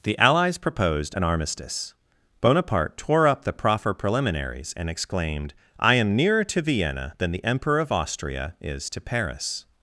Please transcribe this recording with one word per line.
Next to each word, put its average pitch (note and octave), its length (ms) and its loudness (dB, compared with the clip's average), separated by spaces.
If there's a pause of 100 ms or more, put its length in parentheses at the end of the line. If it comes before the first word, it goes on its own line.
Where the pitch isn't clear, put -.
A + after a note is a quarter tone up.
The G#2+ 140 0
Allies E3+ 400 4
proposed D#2 580 0
an F#2+ 80 0
armistice; - 680 -2 (480)
Bonaparte A#2+ 560 2
tore D#3 300 4
up C#3 160 2
the F#2 100 -2
proffer G#2+ 400 0
preliminaries E2 840 -2
and E2+ 120 -4
exclaimed: D#2 640 -4 (260)
"I A#2 160 6
am G#2+ 200 4
nearer F#3 300 2
to - 160 -2
Vienna D#2+ 560 -2
than F2 140 -2
the E2+ 120 -6
Emperor C#3 360 0
of D3+ 120 -2
Austria D2+ 720 -4
is C#2 300 -6
to - 100 -10
Paris!" F2+ 640 -6 (180)